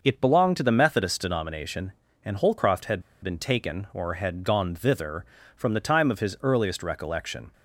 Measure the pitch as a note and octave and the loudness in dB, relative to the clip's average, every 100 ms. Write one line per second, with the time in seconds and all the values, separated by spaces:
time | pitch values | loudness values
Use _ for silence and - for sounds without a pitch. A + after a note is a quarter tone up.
0 | - - C3 E3 F#3 F3 B2+ A#2 D#3 A#2+ | 0 2 4 6 4 2 2 4 4 4
1 | F#2 - F#2 E2+ D#2+ D#2+ C#2+ E2 F#2+ - | 0 -2 -2 -2 -4 -8 -8 -8 -8 -12
2 | _ _ G#2 G2 F#3+ A3+ G#2+ F#2 - G2+ | _ _ -8 0 2 4 2 2 -2 -4
3 | - _ F#2+ F2 - B2 - E2 G2+ F#2+ | -4 _ -8 -6 -2 -2 -2 -6 -8 -6
4 | F2 E2+ F#2+ F2 F#2 G#2 F2+ E2+ B2+ C#3 | -6 -4 -4 -2 0 0 0 0 0 0
5 | D#2 D#2 - - - _ B2 G#2+ - D#3 | -4 -8 -12 -20 -20 _ -2 -2 2 2
6 | D3+ G#2 G2+ - C3+ B2+ G2+ - E2+ D2+ | 2 0 -2 -2 0 2 0 -2 -6 -6
7 | D#2 E2 - B1+ A#1 _ | -4 -6 -6 -12 -14 _